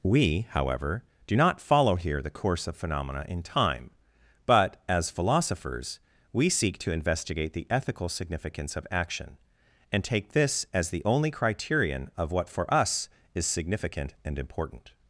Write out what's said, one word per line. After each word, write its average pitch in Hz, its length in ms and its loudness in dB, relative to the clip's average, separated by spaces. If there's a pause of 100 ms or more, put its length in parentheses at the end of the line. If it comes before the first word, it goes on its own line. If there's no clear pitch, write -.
We, 98 460 4
however, 69 540 -2 (240)
do 104 100 2
not 160 260 4
follow 135 360 4
here 76 260 -2
the 73 80 -6
course - 360 -2
of 82 100 -8
phenomena 71 520 -4
in 87 140 -4
time, 73 480 -2 (560)
but, 101 420 4
as 87 220 2
philosophers, 87 880 -2 (340)
we 147 160 2
seek 104 300 0
to - 140 -2
investigate 80 600 -2
the - 160 -6
ethical 117 400 -2
significance 80 680 -6
of 78 140 -8
action, 87 460 -6 (560)
and 101 120 2
take - 280 -2
this 147 400 2
as 87 180 0
the 87 140 -4
only 147 260 2
criterion 104 840 -2
of 85 160 -2
what 90 180 0
for - 240 -2
us - 360 2 (260)
is 87 120 -2
significant 82 680 -4 (100)
and 73 140 -4
important. 71 540 -8 (180)